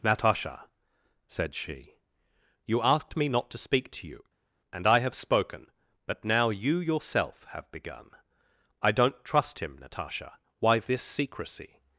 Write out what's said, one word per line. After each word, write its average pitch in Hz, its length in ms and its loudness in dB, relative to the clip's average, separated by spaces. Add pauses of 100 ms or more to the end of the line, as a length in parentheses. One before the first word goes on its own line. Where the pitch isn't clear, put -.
"Natásha," 107 640 2 (600)
said 80 260 -4
she, - 420 -12 (720)
"you 113 160 0
asked 139 340 2
me 151 120 0
not 123 220 0
to - 80 -12
speak - 340 -2
to - 160 -12
you, 65 160 -14 (480)
and 92 140 -6
I 117 140 8
have 127 140 -2
spoken, - 540 0 (380)
but - 180 -6
now 113 260 2
you 120 300 0
yourself 156 720 -2
have - 220 -12
begun. - 400 -14 (720)
I 107 100 4
don't 123 320 2
trust - 360 0
him, 71 200 -8
Natásha. - 540 -10 (260)
Why 113 200 6
this 127 220 -2
secrecy?" - 760 -6 (180)